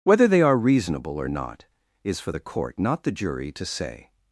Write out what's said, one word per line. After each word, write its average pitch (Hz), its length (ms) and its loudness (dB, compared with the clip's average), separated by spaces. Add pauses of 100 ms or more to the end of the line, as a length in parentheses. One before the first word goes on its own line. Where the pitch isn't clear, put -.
Whether 220 240 6
they 190 140 4
are 139 160 4
reasonable 90 600 0
or 69 120 -4
not, 65 380 -6 (380)
is 95 160 -4
for - 120 -6
the 78 100 -6
Court, - 380 -8
not 117 240 -2
the 147 80 -2
jury, 73 440 -6
to - 120 -10
say. 62 440 -10 (220)